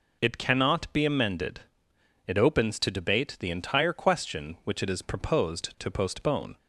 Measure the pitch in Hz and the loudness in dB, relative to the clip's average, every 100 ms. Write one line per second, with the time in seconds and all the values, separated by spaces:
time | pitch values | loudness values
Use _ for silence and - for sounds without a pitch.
0 | _ _ 120 - - 131 135 165 - 151 | _ _ -2 0 0 4 4 2 -2 0
1 | 151 143 107 87 - - - _ _ _ | 2 2 0 0 -4 -8 -20 _ _ _
2 | _ _ - 95 131 135 113 - - 98 | _ _ -2 4 4 4 0 0 -2 -2
3 | 85 104 143 - 92 87 - 135 165 - | 0 2 0 -6 -4 -4 0 2 2 2
4 | 190 175 - 82 73 82 - 101 101 92 | 2 2 -2 -8 -8 -8 -6 -4 -2 -4
5 | - 98 - 160 87 85 - - 98 - | -6 -6 0 0 0 -4 -10 -8 -6 -2
6 | 95 - 151 127 98 - | -4 -2 -2 -2 -6 -14